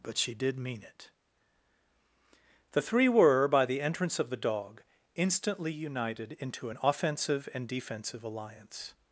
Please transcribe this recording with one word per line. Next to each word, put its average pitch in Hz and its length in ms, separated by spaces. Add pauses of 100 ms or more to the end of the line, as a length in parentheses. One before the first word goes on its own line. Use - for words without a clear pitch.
But 113 140
she - 160
did 131 240
mean 123 260
it. - 280 (1600)
The 143 100
three 254 280
were, 147 380
by 135 180
the 131 160
entrance 160 360
of 131 120
the 123 80
dog, 107 440 (340)
instantly 180 560
united 120 640
into 127 360
an 110 160
offensive 143 720
and 127 140
defensive 117 560
alliance. 107 720 (180)